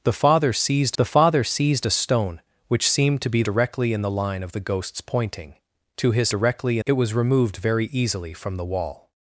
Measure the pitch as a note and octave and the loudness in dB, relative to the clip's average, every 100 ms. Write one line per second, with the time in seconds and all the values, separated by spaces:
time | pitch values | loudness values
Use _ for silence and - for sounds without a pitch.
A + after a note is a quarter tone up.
0 | - - D3 D#3+ D3 - - C#3+ C3+ - | 0 2 4 4 2 0 0 0 0 0
1 | B2 D3+ E3 D#3 A#2 - D3 C3+ A2+ - | 2 4 4 4 0 0 0 2 0 -2
2 | - B2 G2 E2+ _ _ _ A#2+ - - | 0 0 0 -6 _ _ _ 0 0 2
3 | C#3+ C#3 A#2+ A#2 G#2+ G2+ B2 - A#2+ G#2+ | 2 0 0 0 2 0 0 0 -2 0
4 | G2+ G2 G2 F#2+ F#2 G#2+ F#2+ F#2+ - - | -2 -2 -2 -4 -6 -8 -4 -4 -4 -12
5 | - B2+ A2 - D2+ - _ _ _ - | -4 -2 -2 -6 -16 -20 _ _ _ -2
6 | B2 A2+ A2+ G#2 A#2 - B2+ A#2 A2 C3+ | 0 2 0 0 0 0 -2 -2 0 0
7 | A#2 A2+ A#2+ C3+ A#2+ - A2 A2+ A2+ C3 | 0 0 2 2 2 0 -2 0 -2 -2
8 | A#2 G2 E2+ E2 G2+ F#2 F2+ F#2 D#2+ C#2+ | -2 -2 -8 -10 -8 -6 -4 -4 -6 -10
9 | _ _ | _ _